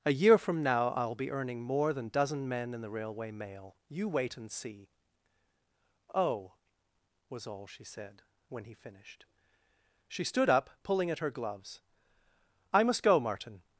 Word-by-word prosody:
"A 150 Hz, -, +3 dB
year 210 Hz, +11 st, +9 dB
from 180 Hz, -6 st, -2 dB
now 120 Hz, -3 st, +3 dB
I'll 120 Hz, -1 st, -3 dB
be 135 Hz, +1 st, -5 dB
earning 125 Hz, -3 st, -5 dB
more 140 Hz, +5 st, 0 dB
than 130 Hz, -5 st, -7 dB
dozen 140 Hz, 0 st, -1 dB
men 120 Hz, -1 st, -4 dB
in 115 Hz, -, -9 dB
the 110 Hz, -, -9 dB
Railway 110 Hz, +1 st, -7 dB
Mail. 100 Hz, -2 st, -13 dB
You 185 Hz, +7 st, -5 dB
wait 125 Hz, -, -2 dB
and 110 Hz, -3 st, -14 dB
see." 100 Hz, -2 st, -9 dB, 1.2 s
"Oh," 95 Hz, -2 st, -1 dB, 0.8 s
was -, -, -10 dB
all 100 Hz, -1 st, -12 dB
she -, -, -17 dB
said, 100 Hz, -2 st, -13 dB, 0.2 s
when 120 Hz, -5 st, -11 dB
he 115 Hz, +1 st, -17 dB
finished. 100 Hz, -2 st, -19 dB, 0.8 s
She -, -, -5 dB
stood 260 Hz, +1 st, +2 dB
up, -, -, +5 dB
pulling 190 Hz, -3 st, 0 dB
at 160 Hz, -, -3 dB
her 150 Hz, -2 st, -2 dB
gloves. 105 Hz, -7 st, -9 dB, 0.9 s
"I 200 Hz, +3 st, +8 dB
must 245 Hz, 0 st, +1 dB
go, 205 Hz, -, +8 dB
Martin. 105 Hz, -3 st, -7 dB
120 Hz, 165 wpm, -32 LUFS, 105-150 Hz, 1.2 s, year